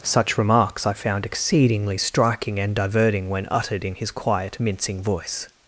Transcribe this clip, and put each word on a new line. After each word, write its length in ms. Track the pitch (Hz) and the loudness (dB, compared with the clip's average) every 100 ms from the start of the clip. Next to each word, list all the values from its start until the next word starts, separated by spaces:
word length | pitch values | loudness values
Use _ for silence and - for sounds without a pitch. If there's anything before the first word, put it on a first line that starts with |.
Such 340 | - 123 110 - | 2 2 2 0
remarks 500 | 107 117 98 - - | 4 4 4 0 -4
I 60 | |
found 320 | 98 110 101 | -2 -2 -2
exceedingly 720 | 98 - - 165 127 107 101 95 | -4 -4 0 4 4 2 -2 -2
striking 640 | - - 117 113 - 101 | -2 2 2 0 -4 -2
and 160 | 101 | 0
diverting 540 | 104 98 110 113 101 95 | 0 0 4 4 2 -2
when 200 | 95 98 | -4 0
uttered 340 | 120 - 98 | -2 -2 -4
in 120 | 95 92 | -4 -6
his 160 | 107 | -6
quiet, 460 | - 123 98 98 - | -4 0 0 -2 -2
mincing 440 | 113 95 - 95 | -2 0 -4 -2
voice. 460 | 101 90 - - - _ | -2 -2 -4 -8 -10 _